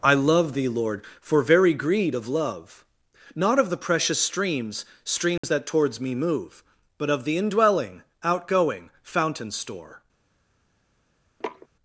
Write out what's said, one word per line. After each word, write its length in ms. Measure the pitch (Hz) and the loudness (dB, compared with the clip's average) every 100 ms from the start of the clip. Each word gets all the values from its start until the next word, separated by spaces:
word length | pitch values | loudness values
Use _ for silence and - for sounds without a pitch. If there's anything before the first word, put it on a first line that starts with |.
I 120 | 139 | 4
love 380 | 139 139 170 165 | 4 4 2 2
thee, 160 | 135 131 | -2 -4
Lord, 340 | 117 113 104 - - | -2 -4 -6 -10 -20
for 220 | - 151 | 0 0
very 300 | 127 170 190 | 4 6 6
greed 400 | 139 139 208 175 | 2 0 0 0
of 120 | 123 113 | -2 -4
love 580 | 151 143 92 82 - _ _ _ _ - | -4 -4 -6 -14 -20 _ _ _ _ -16
Not 240 | 156 190 262 | -2 2 2
of 100 | 208 | 2
the 80 | 170 | -2
precious 420 | - 165 - 160 | 0 0 2 0
streams 640 | - 175 196 143 110 104 - _ | -2 -2 -2 -2 -4 -10 -14 _
streams 480 | - - 175 175 - | -8 -2 0 -2 -2
that 180 | 147 - | -2 0
towards 320 | 160 147 110 | 0 0 0
me 160 | 131 | -6
move, 480 | 123 170 143 85 - _ _ _ _ | -2 -2 -2 -6 -18 _ _ _ _
But 120 | 147 | -2
of 140 | 143 | -2
the 120 | 123 160 | 0 -2
indwelling, 680 | 214 196 214 185 104 90 _ _ | 0 4 4 4 -4 -10 _ _
outgoing, 680 | 170 180 180 190 160 98 87 _ | -2 -2 0 2 2 -2 -12 _
fountain 480 | - 180 160 147 110 | -4 -2 0 -4 -10
store. 520 | - - 95 76 - _ _ _ _ _ _ _ _ _ _ _ _ _ _ - - - _ | -10 -10 -12 -16 -20 _ _ _ _ _ _ _ _ _ _ _ _ _ _ -12 -12 -20 _